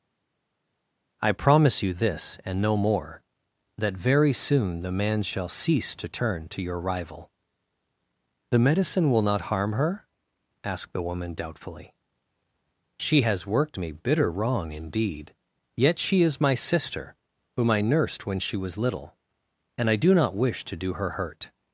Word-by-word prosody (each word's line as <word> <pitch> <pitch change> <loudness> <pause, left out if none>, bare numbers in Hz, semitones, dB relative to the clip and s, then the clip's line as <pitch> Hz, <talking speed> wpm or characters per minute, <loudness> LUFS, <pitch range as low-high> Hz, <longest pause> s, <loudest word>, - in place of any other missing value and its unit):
I - - +3
promise 145 -3 +5
you 95 -2 0
this 90 -3 0
and 95 +1 -3
no 105 0 +2
more, 100 -6 -1 0.6
that 105 -3 -2
very 140 +8 +4
soon 110 -11 0
the 90 +1 -6
man 105 +3 0
shall 90 -2 -3
cease - - +3
to - - -5
turn 95 -10 -3
to 95 - -6
your 90 -1 -5
rival." 90 -2 -6 1.2
"The 120 - +5
medicine 160 +3 +3
will 115 -2 +4
not 105 -3 -1
harm 105 +1 -1
her?" 160 - -2 0.6
asked - - -4
the 90 - -3
woman 85 0 -6
doubtfully. 80 0 -11 1.0
"She 150 -4 +3
has 105 -5 -1
worked 145 +3 -1
me 85 -4 -6
bitter 130 - +1
wrong 100 -3 -3
indeed, 80 +1 -5 0.4
yet 150 +8 +3
she 190 -2 +3
is 160 -4 +2
my 140 -2 +4
sister, 155 +5 0 0.4
whom 120 -2 +2
I 105 -1 +3
nursed 140 +6 0
when 95 -2 -3
she 100 - -2
was 95 0 -6
little, 125 +3 -4 0.6
and 120 -2 0
I 110 - +4
do 175 - +5
not 155 - +3
wish 125 +3 -1
to - - -5
do 95 +1 -5
her - - -4
hurt. - - -7
105 Hz, 155 wpm, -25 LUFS, 90-135 Hz, 1.2 s, promise